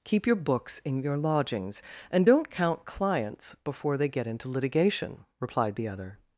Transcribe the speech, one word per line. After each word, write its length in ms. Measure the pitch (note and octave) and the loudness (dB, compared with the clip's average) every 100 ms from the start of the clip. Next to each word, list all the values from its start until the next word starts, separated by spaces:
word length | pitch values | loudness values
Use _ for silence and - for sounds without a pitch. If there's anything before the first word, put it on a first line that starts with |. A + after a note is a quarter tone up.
"Keep 220 | - G#3+ | 2 0
your 100 | A#3 | 2
books 440 | A3+ D3 B2 - - | 0 2 -2 -2 -10
in 240 | D3 C3+ | -4 -2
your 140 | C#3 C#3+ | -2 0
lodgings, 640 | D#3 D3+ C#3 A2 F#2+ - - - - | 2 2 0 -4 -6 -10 -16 -20 -2
and 160 | F3+ | 4
don't 260 | F#3 C#4 D#4 | 6 6 4
count 340 | - E3+ D#3+ | 0 0 0
clients 720 | - - G3 E3+ G#2+ - - - | -8 -4 0 0 -2 -8 -16 -10
before 320 | - C3+ D3 C#3 | -10 -4 -2 0
they 120 | C#3+ | 0
get 180 | C3+ A2+ | 0 -4
into 220 | A2+ C3 | -6 -6
litigation," 760 | C3 C3 D#3 G3 - - - - _ | -2 0 4 4 2 -8 -10 -20 _
replied 360 | - - A2 | -4 0 0
the 120 | G#2+ A2 | -2 -6
other. 320 | G2 F#2 G2+ _ | -6 -10 -14 _